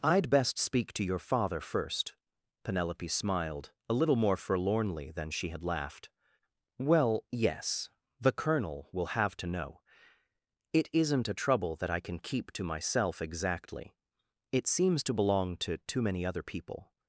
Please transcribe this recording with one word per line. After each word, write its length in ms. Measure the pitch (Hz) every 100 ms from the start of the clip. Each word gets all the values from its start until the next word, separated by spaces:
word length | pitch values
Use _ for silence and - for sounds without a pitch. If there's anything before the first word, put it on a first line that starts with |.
"I'd 280 | 151 185 143
best 260 | 135 123 -
speak 360 | - 127 -
to 100 | -
your 160 | 92 92
father 420 | - 123 98 82
first" 540 | - 104 78 - - _ _ _ _ _
Penelope 440 | - 92 85 82 82
smiled 640 | - 101 92 80 73 - _ -
a 60 |
little 220 | 120 156
more 220 | 120 107 92
forlornly 760 | - 92 92 110 107 80 67
than 180 | 80 80
she 200 | - 85
had 140 | 78
laughed. 460 | 85 82 71 - - _ _ _ _ _ _ -
"Well, 480 | 135 165 123 110 _
yes; 640 | 123 107 76 - - - _ _ _
the 120 | 131
Colonel 580 | - 156 156 92 71 -
will 240 | 92 85 117
have 180 | 104 -
to 100 | 90
know. 340 | 87 71 - _ _ - _ _ _ _ _ _
It 160 | 160 -
isn't 340 | 160 151 139 110
a 60 |
trouble 420 | 101 - 123 87
that 140 | 80 87
I 100 | 87
can 180 | - 87
keep 340 | - 127 -
to 100 | -
myself 580 | 87 80 - 127 98 -
exactly. 720 | 80 82 92 87 - 76 - _ _ _ _ _ _
It 140 | 131 -
seems 360 | - 185 160
to 100 | -
belong 440 | 107 101 98 92 90
to 220 | - 80
too 220 | - 135
many 240 | 110 90
other 180 | 90 87
people." 500 | - 90 - - - _